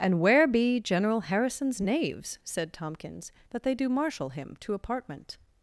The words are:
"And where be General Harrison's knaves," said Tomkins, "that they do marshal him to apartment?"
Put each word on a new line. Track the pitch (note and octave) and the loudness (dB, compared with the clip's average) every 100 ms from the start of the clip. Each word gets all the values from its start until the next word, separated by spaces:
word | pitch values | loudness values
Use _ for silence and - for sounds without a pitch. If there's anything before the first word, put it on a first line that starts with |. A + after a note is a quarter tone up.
"And | F#3+ F3 | 4 4
where | F3+ C4+ D#4 | 6 8 6
be | A#3 A#3+ B3 | 4 4 2
General | - F3+ G#3 A3+ | 2 2 2 0
Harrison's | - G3 B3+ - C4+ A3+ | 0 0 0 -2 -4 -2
knaves," | G3 D4 E3+ G2+ - - | 0 0 -2 -4 -12 -14
said | - - D#3+ | -8 -6 -6
Tomkins, | - D#3 D#3+ - E3+ - _ - | -6 -8 -8 -12 -14 -16 _ -10
"that | A#3+ | -4
they | C4 | -2
do | B3+ C4 | 0 0
marshal | B3+ D#4 - C3+ | 0 0 -4 -8
him | C3+ C3+ - | -8 -12 -12
to | - | -6
apartment?" | G3+ - B3 - D3 - - _ _ | -6 -4 -6 -6 -14 -14 -18 _ _